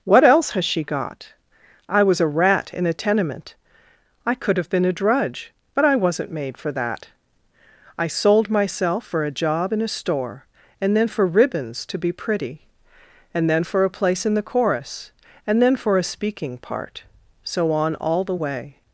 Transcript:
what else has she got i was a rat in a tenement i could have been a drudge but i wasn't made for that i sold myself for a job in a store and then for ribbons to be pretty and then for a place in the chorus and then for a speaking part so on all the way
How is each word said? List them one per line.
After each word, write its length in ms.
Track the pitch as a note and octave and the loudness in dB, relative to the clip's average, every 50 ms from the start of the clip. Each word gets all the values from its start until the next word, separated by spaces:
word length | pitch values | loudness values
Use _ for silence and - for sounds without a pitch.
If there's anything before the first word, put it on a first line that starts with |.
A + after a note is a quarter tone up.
| _ | _
what 200 | F#3+ F#3 B3 D#4 | 6 6 8 8
else 280 | B3+ C4+ E4 - - | 8 6 6 4 0
has 140 | - G3+ F3 | -4 -4 -4
she 180 | - - E3 D3+ | -2 -4 -4 -4
got 480 | - D#3 C#3 B2 - - _ - - _ _ _ _ _ _ _ _ _ _ _ | -4 -4 -4 -6 -8 -10 _ -20 -20 _ _ _ _ _ _ _ _ _ _ _
i 140 | - - G#3 | -2 2 2
was 180 | G#3 G3 F3+ - | 4 4 4 2
a 80 | E3+ | 2
rat 460 | D3+ C#3+ D#3 F3 F#3+ G3 D#3+ - - - | 0 2 2 4 4 4 2 -2 -8 -6
in 140 | - F3+ | -4 -2
a 60 | E3+ E3 | -2 -2
tenement 600 | - - G#3+ G#3 A3 F3+ D3+ B2 - - - - _ _ _ _ _ _ _ _ _ _ _ _ _ _ | -2 -2 0 0 0 0 -2 -4 -8 -12 -18 -20 _ _ _ _ _ _ _ _ _ _ _ _ _ _
i 80 | A#3 B3 | -4 -4
could 240 | - - - F#3 | -2 -2 0 0
have 120 | F#3 D#3+ _ | 0 -2 _
been 160 | - F3+ F3+ | 0 0 0
a 80 | F3+ F3+ | 0 0
drudge 600 | - G3 G#3 A#3+ C#4 A3 C3 A#2+ - - - _ _ _ _ _ | 0 0 0 2 2 0 -4 -6 -10 -16 -16 _ _ _ _ _
but 100 | C4+ D4+ | 2 2
i 100 | D4 C#4 | 4 4
wasn't 360 | B3 F#3+ F3 E3 - F3 - | 4 2 0 0 -2 -6 -6
made 260 | E3 D#3 C#3+ C3+ B2 | -6 -6 -6 -6 -8
for 140 | - - D3+ | -6 -6 -6
that 380 | C3 C3+ A#2+ A#2 G#2+ - - - _ _ _ _ _ _ _ _ _ _ _ _ _ _ _ - - - | -4 -2 -4 -4 -4 -8 -10 -20 _ _ _ _ _ _ _ _ _ _ _ _ _ _ _ -16 -6 -4
i 80 | E3 | -4
sold 420 | D#3+ - - - G#3 G#3 A3 A3 G3+ | -4 -4 0 4 4 4 4 2 2
myself 560 | G#3+ G#3 G3+ F#3+ - - F#3+ F3 E3+ A3+ - | 0 0 0 -2 -2 -4 -2 -2 -2 -4 -6
for 180 | - - D#3+ D3+ | -4 -4 -2 -2
a 80 | D3 | -2
job 400 | C#3+ - E3 D#3 D#3 E3 F3 F#3+ | -4 -2 -2 -2 0 -2 -2 -2
in 100 | A3 G#3+ | -2 -4
a 60 | A3+ | -4
store 580 | G#3+ - - - - D#3+ C#3 B2+ A#2 G#2 C3+ _ _ _ _ _ _ _ _ | -6 -6 -6 -4 -2 -2 -2 -4 -6 -10 -14 _ _ _ _ _ _ _ _
and 180 | G3 G3 G#3 | 0 2 2
then 100 | G#3+ A3+ | 2 2
for 200 | G#3+ - - G3 | 0 2 0 0
ribbons 580 | F3+ D#3+ G3+ B3+ C4+ - D#3+ C3 A2+ A#2 - - | 4 6 4 4 4 2 -6 -6 -6 -10 -12 -12
to 120 | - - F3 | -10 -8 -4
be 120 | E3+ F3 | -4 -4
pretty 500 | F3 - - - G#3+ G3 D3+ A#2 D3+ - _ _ _ _ _ _ _ - - _ _ _ _ _ - | -4 -4 -4 -4 -4 -4 -4 -8 -10 -12 _ _ _ _ _ _ _ -20 -20 _ _ _ _ _ -2
and 140 | E3+ E3 | 0 2
then 160 | D#3+ D#3+ D#3+ E3 | 2 2 0 0
for 200 | - - F#3+ F#3+ | 0 0 0 0
a 80 | F#3 | 0
place 340 | F#3 - G#3 F3+ F3+ - - | 0 0 0 0 0 0 -2
in 80 | A3 G#3+ | 0 0
the 100 | G#3 G#3 | 0 -2
chorus 680 | - - B3 A#3+ G3+ C#3+ A#2+ B2 - - - - - _ _ _ - - - _ | -2 -2 0 2 2 0 -2 -4 -12 -16 -16 -18 -20 _ _ _ -20 -20 -12 _
and 160 | - G#3+ A3+ | 0 2 4
then 140 | B3 B3 C4+ | 4 4 2
for 220 | A#3+ - A3 G3 | 2 0 2 2
a 60 | F#3 F3 | 2 0
speaking 540 | - - _ G#3+ G#3+ G#3 - E3 C3+ B2 | -2 -6 _ -6 -6 -4 -6 -8 -8 -8
part 460 | B2 - - A#2 A2 - - _ - - - _ _ _ _ _ _ _ | -10 -10 -8 -8 -8 -8 -10 _ -20 -20 -20 _ _ _ _ _ _ _
so 280 | - - F#3 E3+ D#3+ | -8 -2 -2 0 0
on 240 | D#3 D3+ D#3 D#3+ D#3+ | 2 0 0 -2 -2
all 280 | - - D#3+ E3 F3+ F#3+ | -2 -2 -2 0 0 -2
the 120 | F3+ F#3 | -2 -4
way 420 | F3 D#3+ C#3 C#3 B2+ A#2+ C#3+ C3+ _ _ _ | -4 -4 -4 -4 -6 -10 -12 -18 _ _ _